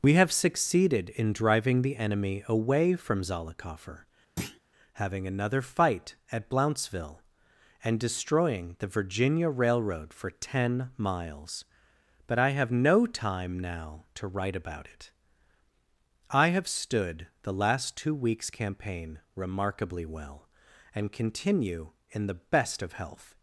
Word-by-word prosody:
We 140 +2 +9
have 185 0 +8
succeeded 175 - +4
in 110 -2 -1
driving 110 +4 +4
the 135 +2 -1
enemy 100 -3 -2
away 135 +11 +4
from 115 - -2
Zollicoffer, 85 -2 -9 0.9
having 95 -1 -4
another 100 +8 -1
fight 135 - +2 0.2
at 115 0 -5
Blountsville, 135 - -1 0.7
and 115 0 +1
destroying 115 - 0
the 105 - -4
Virginia 120 - +1
Railroad 120 - +1
for - - -8
ten 125 -1 -1
miles, 85 -7 -5 0.6
but 120 0 0
I 130 +2 +6
have 135 -3 0
no 150 - +6
time 95 - -4
now 80 -3 -9
to 105 - -7
write 95 0 -4
about 95 - -9
it. - - -20 1.2
I 140 +4 +7
have 185 +1 +1
stood 90 - -2 0.2
the 100 - -4
last 105 +7 +1
two 155 -1 -2
weeks' 115 -5 -1
campaign 95 -7 -7 0.2
remarkably 95 -2 -4
well 75 -2 -13 0.5
and 105 0 -4
continue 110 - -1 0.2
in 105 -1 -5
the 100 -3 -5
best - - +1
of - - -7
health. - - -12
105 Hz, 130 wpm, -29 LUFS, 90-130 Hz, 1.2 s, We